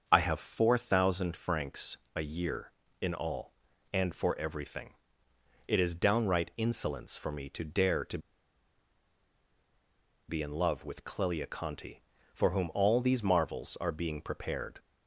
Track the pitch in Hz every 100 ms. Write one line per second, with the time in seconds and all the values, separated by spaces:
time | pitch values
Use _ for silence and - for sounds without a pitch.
0 | _ 85 85 78 - - 113 123 - 95
1 | 95 92 87 - - 80 71 - - -
2 | _ 82 76 82 82 58 - _ _ _
3 | 90 85 - 71 - _ _ _ _ 95
4 | 92 - 90 - 78 78 71 - 60 _
5 | _ _ _ _ _ _ - 98 90 85
6 | 101 110 107 87 85 - 113 117 80 67
7 | 57 - 78 73 69 - 82 90 95 80
8 | 67 85 - _ _ _ _ _ _ _
9 | _ _ _ _ _ _ _ _ _ _
10 | _ _ - 80 73 73 87 73 73 -
11 | - - 92 82 69 - 78 73 - -
12 | _ _ _ - 95 95 87 101 101 120
13 | 127 127 101 90 80 64 - - 87 78
14 | 85 76 - 76 - 71 57 - _ _